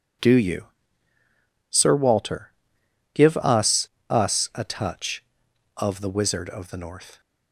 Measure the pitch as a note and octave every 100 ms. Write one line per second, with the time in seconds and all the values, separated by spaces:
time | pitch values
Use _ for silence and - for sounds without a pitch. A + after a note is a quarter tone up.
0 | _ _ A#2+ B2+ F#2 D#2+ - _ _ _
1 | _ _ _ _ _ _ _ - D3 C#3+
2 | C3+ G#2+ - - - _ _ _ _ _
3 | _ - D3+ D#3+ C#3+ A#2 - - - _
4 | _ A#2+ G2 - - - A2 - G2 E2
5 | - - _ _ _ _ _ - G#2 F#2+
6 | G2+ G2 G#2 F2+ E2+ A2 - F2+ E2+ F2
7 | - - _ _ _